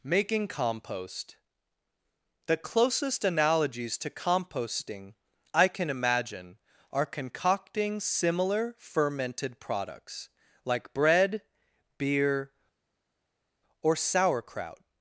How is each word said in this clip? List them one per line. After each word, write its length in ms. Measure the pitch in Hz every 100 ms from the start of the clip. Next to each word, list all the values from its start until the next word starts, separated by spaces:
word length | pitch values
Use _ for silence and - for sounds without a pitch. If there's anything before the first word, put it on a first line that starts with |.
Making 440 | 135 180 208 220 208
Compost 880 | - 120 113 - 98 95 - - - _ _ _ _ _ _ _ _ _ _ -
The 100 | 160
closest 680 | - 226 254 - 277 -
analogies 760 | 196 160 151 160 147 120 117 -
to 100 | -
composting 1040 | - 180 185 180 135 117 - - 101 98 - _ _ _
I 140 | 156 185
can 240 | - 165
imagine 680 | 131 123 123 117 98 90 92 _ _ _
are 140 | 135
concocting 960 | 151 - 131 - 180 190 _ 208 208 208
similar 760 | - - 170 175 185 208 233 233
fermented 800 | - 165 147 143 127 127 135 120
products 680 | - 107 92 64 - - - _ _ _
like 300 | - 123 -
bread, 500 | 135 151 175 190 208 _ _ _ _ _ _
beer, 540 | 139 139 143 139 135 _ _ _ _ _ _ _ _ _ _ _ _ _
or 160 | 156 160
sauerkraut. 840 | - 185 185 127 - - 85 - _ _